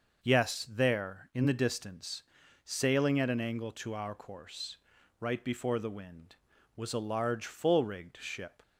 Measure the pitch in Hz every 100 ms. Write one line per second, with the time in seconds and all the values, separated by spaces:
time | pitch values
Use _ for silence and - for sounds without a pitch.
0 | _ _ 120 127 113 - - 107 127 110
1 | 95 95 - 123 139 127 123 - 101 87
2 | - - _ _ - _ - - 135 135
3 | 143 139 127 120 117 117 113 - 117 107
4 | 104 104 - 92 80 - - - _ _
5 | _ _ 117 123 127 120 127 120 110 101
6 | 92 85 82 - _ _ _ - 117 117
7 | 107 110 117 117 - - 160 170 110 95
8 | 85 - - - 87 _ _